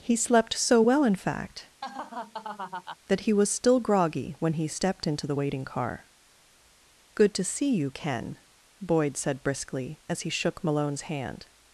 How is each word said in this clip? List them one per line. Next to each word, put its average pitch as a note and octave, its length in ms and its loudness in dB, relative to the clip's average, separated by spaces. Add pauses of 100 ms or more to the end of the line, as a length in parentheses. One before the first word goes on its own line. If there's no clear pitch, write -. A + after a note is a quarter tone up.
He A#3 120 2
slept A3+ 420 2
so A#3 240 6
well, B3 240 6
in G#3+ 120 4
fact, - 520 -6 (1400)
that F#3+ 140 2
he A3 120 0
was G3+ 160 4
still B3+ 300 4
groggy F3 600 2
when E3 140 2
he D#3 140 -2
stepped - 400 -4
into D3 200 -2
the C#3+ 80 -2
waiting C#3 320 -2
car. - 460 -6 (1040)
"Good G#3 220 6
to F#3 80 2
see C#4+ 260 -2
you, D3 220 0
Ken," C3+ 480 -6 (420)
Boyd D#3+ 380 0
said C3+ 260 -4
briskly, C#3 640 -6
as E3 140 -4
he E3+ 80 -6
shook - 340 -4
Malone's D3 380 0
hand. B2+ 460 -8 (260)